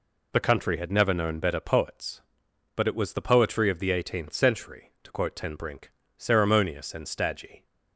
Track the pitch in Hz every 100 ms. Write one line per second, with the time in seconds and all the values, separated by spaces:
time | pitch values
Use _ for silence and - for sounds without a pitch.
0 | _ _ _ 123 - 110 - 80 82 101
1 | 98 90 82 80 90 82 - 127 - _
2 | - - _ _ _ _ _ - 107 101
3 | 101 - - 123 110 - 107 87 95 90
4 | - 92 78 - 131 113 - 65 _ _
5 | - - 87 - 87 76 80 71 - _
6 | _ _ - 113 104 107 92 71 - 80
7 | 78 - 87 73 - - _ _ _